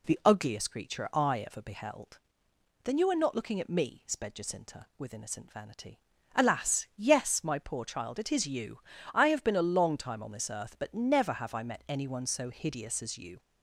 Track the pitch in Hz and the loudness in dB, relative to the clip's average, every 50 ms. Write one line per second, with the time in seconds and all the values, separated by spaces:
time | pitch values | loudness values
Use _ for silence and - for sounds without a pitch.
0 | _ - 160 - _ 208 208 180 - 135 107 104 - - - 113 110 - - - | _ 2 0 6 _ 6 6 6 2 -4 -2 -2 -4 -6 -6 -8 -8 -8 -8 -6
1 | 110 - - 151 147 143 131 110 101 - - 110 - - - - 107 107 - - | -6 -2 0 2 2 2 2 0 -4 -8 -12 -12 -10 -10 -10 -10 -10 -10 -10 -12
2 | 104 _ - - _ _ _ _ _ _ _ _ _ _ _ _ _ 240 269 302 | -16 _ -20 -20 _ _ _ _ _ _ _ _ _ _ _ _ _ 0 2 4
3 | 359 381 359 320 320 - - 226 - - 220 190 - - 175 180 147 117 - - | 4 4 4 4 2 2 2 -2 -2 -2 -2 -2 -2 0 0 0 0 0 -4 -16
4 | _ - - _ 107 104 - - 101 - - 101 - - - - - _ _ _ | _ -8 -8 _ -6 -10 -8 -8 -8 -8 -8 -10 -14 -14 -16 -18 -18 _ _ _
5 | 143 123 117 110 110 - - 110 117 - - 107 107 107 107 - - - 110 _ | -10 -10 -10 -12 -10 -10 -10 -10 -10 -14 -14 -14 -14 -14 -16 -16 -16 -16 -18 _
6 | _ _ _ _ _ _ - - 262 240 165 - - - - - - _ _ - | _ _ _ _ _ _ 4 6 6 6 4 2 0 0 0 -2 -2 _ _ -2
7 | 208 254 302 269 - - - - - 160 147 143 _ - 156 127 113 - - - | 6 6 8 8 6 0 -2 -2 0 -2 -2 -2 _ -6 -6 -6 -6 -6 -6 -6
8 | 117 113 120 - 220 - 302 269 - 139 135 123 110 107 110 - _ - - - | -6 -4 -6 -6 -4 -2 0 0 0 -2 -4 -4 -6 -6 -10 -16 _ -20 -20 -16
9 | - - - 214 277 302 311 269 _ 226 208 185 170 175 175 185 175 165 151 135 | -16 -2 4 4 6 6 4 4 _ 2 4 4 2 4 6 4 4 4 2 -2
10 | - 135 117 107 107 110 104 107 - - 113 104 104 104 - _ 139 - - 214 | -4 -8 -8 -6 -8 -10 -6 -8 -6 -6 -6 -8 -8 -10 -8 _ -8 -6 -2 -2
11 | 240 254 294 277 247 170 120 - 120 113 - 113 117 120 110 - _ - 147 139 | 2 4 4 4 4 2 -2 -4 -4 -6 -4 -6 -6 -6 -8 -10 _ -6 -4 -4
12 | 139 131 131 127 127 120 - - 127 123 120 - - 156 143 123 107 113 - - | -4 -4 -4 -4 -4 -4 -4 -4 -4 -8 -8 -4 -6 -4 -4 -4 -8 -6 -6 -6
13 | 117 110 - - 92 87 90 - _ _ _ _ | -6 -8 -10 -10 -12 -14 -14 -16 _ _ _ _